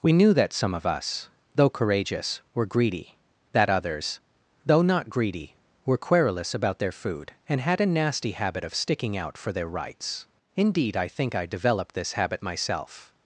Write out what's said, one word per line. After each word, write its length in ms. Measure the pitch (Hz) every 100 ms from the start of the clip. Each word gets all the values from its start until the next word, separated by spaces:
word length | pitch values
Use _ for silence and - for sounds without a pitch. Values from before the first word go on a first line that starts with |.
We 100 | 165
knew 200 | 165 214
that 180 | 151 92
some 220 | - 101
of 120 | 87
us, 440 | 87 73 - - - _ _
though 160 | - 143
courageous, 720 | - 107 101 95 85 - - _
were 100 | 120
greedy; 540 | 107 120 120 87 - _ _ _ _
that 180 | 117 101
others, 500 | 95 87 76 - - _ _ _ _
though 160 | - 156
not 280 | 180 180 113
greedy, 460 | 123 110 87 71 _ _ _
were 120 | - 131
querulous 580 | - 175 131 87 87
about 240 | 113 101 95
their 120 | 98
food 420 | - 107 76 76 - -
and 140 | 143
had 180 | 131 180
a 60 |
nasty 460 | 208 165 156 135 120
habit 320 | 95 101 90
of 100 | 85
'sticking 420 | - - 151 113
out 220 | 98 87 -
for 140 | -
their 160 | 92 85
rights': 580 | 85 73 - - - - _ _
indeed, 420 | - 214 180 117 95
I 100 | 90
think 280 | - 131
I 100 | 101
developed 480 | 87 98 120 104 90
this 200 | 95 85
habit 280 | - 92 -
myself. 720 | 98 87 - 85 - - - _